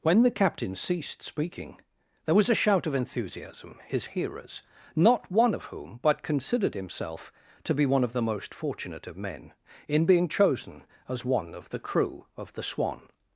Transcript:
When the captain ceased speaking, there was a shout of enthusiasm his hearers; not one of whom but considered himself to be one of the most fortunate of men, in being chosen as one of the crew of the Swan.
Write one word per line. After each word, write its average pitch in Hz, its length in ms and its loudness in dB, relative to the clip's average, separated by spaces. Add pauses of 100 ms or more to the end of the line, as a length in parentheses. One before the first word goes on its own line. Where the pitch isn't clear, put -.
When 196 200 6
the 247 80 6
captain 151 420 0
ceased - 480 -4
speaking, - 580 -6 (460)
there 156 80 2
was 202 160 4
a 233 60 4
shout 202 320 2
of 143 80 0
enthusiasm 117 920 -6
his 127 200 -4
hearers; 76 560 -6 (320)
not 214 360 4
one 220 220 4
of 98 120 -6
whom 82 360 -10
but 151 220 2
considered 151 500 0
himself 90 580 -8 (340)
to 151 100 0
be 143 100 4
one 135 180 4
of 120 80 0
the 123 120 0
most 110 280 -2
fortunate 95 540 -8
of 82 100 -10
men, 85 380 -8 (340)
in 156 200 2
being 175 200 4
chosen 131 580 0 (220)
as 127 160 -6
one 101 300 -2
of 87 160 -12
the 123 80 -6
crew 82 480 -2 (100)
of - 180 -12
the 113 100 -8
Swan. - 460 -6 (260)